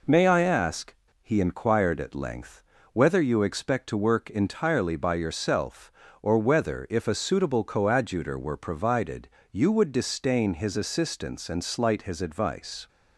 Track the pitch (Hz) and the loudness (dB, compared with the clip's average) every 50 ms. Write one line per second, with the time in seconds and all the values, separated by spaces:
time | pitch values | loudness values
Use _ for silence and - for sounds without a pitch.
0 | - - 143 170 185 185 180 175 170 180 175 123 87 80 - - - - _ _ | 2 4 4 6 6 6 4 4 4 2 2 2 0 -2 -4 -6 -14 -16 _ _
1 | _ _ _ _ _ - 113 104 90 90 - - - 113 110 107 98 87 80 71 | _ _ _ _ _ -2 0 2 2 0 -2 0 2 2 4 4 4 2 0 -2
2 | 67 - - 69 67 62 60 62 60 - - - _ _ _ _ _ _ _ 107 | -6 -8 -8 -8 -8 -8 -8 -12 -14 -16 -20 -20 _ _ _ _ _ _ _ 4
3 | 131 165 180 190 151 123 117 107 101 98 - - - - 135 127 _ - 117 104 | 4 4 4 4 2 2 4 2 2 2 0 -4 -2 -2 -2 -2 _ -4 -2 0
4 | 101 113 113 110 _ - - 104 101 92 - - - 160 165 127 92 85 82 76 | 2 2 2 2 _ -4 -2 -2 -2 -2 -2 -4 -2 0 2 2 0 0 -2 0
5 | 90 87 85 85 82 80 - - - - 139 95 69 60 - - - - _ - | 0 0 0 0 -2 -4 -6 -4 -2 0 0 0 -2 -4 -8 -18 -20 -20 _ -20
6 | - - - _ - 104 110 113 107 120 151 160 98 82 67 64 67 - 107 113 | -20 -20 -20 _ 0 2 2 2 4 4 2 2 2 -2 -6 -6 -6 -4 -4 -2
7 | - 117 101 - - - 185 196 185 147 123 113 104 - - 110 101 104 117 135 | 0 -2 -4 -2 -2 0 2 2 2 2 0 0 -2 0 -2 0 2 2 2 2
8 | 123 - 95 87 76 73 67 65 65 76 73 - - - 85 73 104 113 123 120 | 0 -2 -4 -4 -4 -4 -6 -6 -4 -6 -6 -6 -6 -8 -6 -2 0 0 0 0
9 | 95 73 65 62 60 - _ - _ _ - 92 131 196 220 220 208 151 127 123 | -2 -4 -8 -12 -12 -18 _ -20 _ _ -2 0 2 2 4 2 0 2 2 -2
10 | - - - - - 131 127 123 110 101 87 76 107 104 87 107 98 - - - | -2 -2 -6 -4 -2 0 2 2 2 2 0 0 -4 -4 -2 -4 -4 -2 -2 -2
11 | 165 - - - - 67 64 - - - 85 87 - - - - 117 113 110 90 | -2 -4 -4 -8 -8 -10 -8 -10 -10 -6 -6 -6 -4 -4 -4 0 0 0 0 0
12 | - 101 87 80 92 82 78 - 107 85 62 - - - - - - _ _ _ | -2 -8 -6 -6 -6 -6 -4 -4 -4 -4 -4 -8 -14 -14 -14 -14 -16 _ _ _
13 | _ _ _ | _ _ _